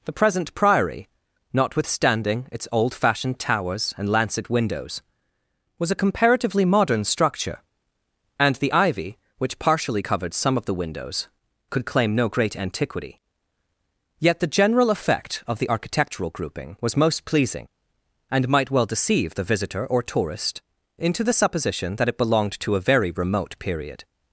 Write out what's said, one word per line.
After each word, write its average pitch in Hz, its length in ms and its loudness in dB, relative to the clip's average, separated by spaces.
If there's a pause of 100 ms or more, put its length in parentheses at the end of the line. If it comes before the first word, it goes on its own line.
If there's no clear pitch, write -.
The 156 80 -6
present 185 420 0
Priory, 123 540 2 (440)
notwithstanding 120 960 0
its - 200 -10
old 120 220 2
fashioned 127 440 0
towers 101 600 -2
and 101 120 -2
lancet 110 400 0
windows, 98 520 -2 (760)
was 170 140 -2
a 196 100 -2
comparatively 202 640 2
modern 175 380 2
structure, - 580 -2 (800)
and 139 160 4
the 143 180 -2
ivy 113 440 0 (200)
which - 220 -4
partially 147 420 2
covered 92 340 -2
some 131 240 0
of 117 80 -4
the 101 80 -2
windows 78 540 -6 (420)
could 127 160 -4
claim 110 300 0
no 117 140 2
great 110 260 0
antiquity; 90 640 -6 (1000)
yet 170 200 2
the 160 160 -2
general 226 340 4
effect - 600 -2
of 117 100 -4
the - 100 -2
architectural 110 600 -2
grouping 76 500 -8
was 117 160 -2
most 156 300 2
pleasing, 113 420 0 (640)
and 131 160 2
might 135 240 2
well 127 140 4
deceive 110 500 0
the 92 140 -4
visitor 101 360 -2
or 123 160 0
tourist 95 600 -4 (360)
into 175 280 -2
the 214 80 2
supposition 101 640 0
that 117 100 2
it 120 100 -2
belonged 110 400 2
to 101 200 0
a 92 40 2
very 110 300 2
remote 92 480 -2
period. 73 460 -6 (280)